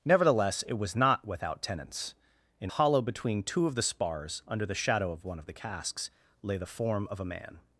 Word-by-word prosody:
Nevertheless, 150 - +6
it - - -5
was 105 -4 -3
not 130 +3 +5
without - - -5
tenants. - - -5 0.4
In 95 - -6
hollow 140 +7 +4
between 115 -3 -2
two 170 - +2
of 150 -6 -1
the 115 - +1
spars, 80 -4 -1
under 110 -1 -2
the 100 - -4
shadow 95 -2 +2
of 85 +1 -12
one 90 -2 -7
of 80 - -15
the - - -11
casks, - - -5 0.3
lay 100 -2 -2
the 90 - -7
form 105 0 -2
of 100 -1 -7
a - - -4
man. 90 0 -9
105 Hz, 210 wpm, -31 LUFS, 95-120 Hz, 0.4 s, Nevertheless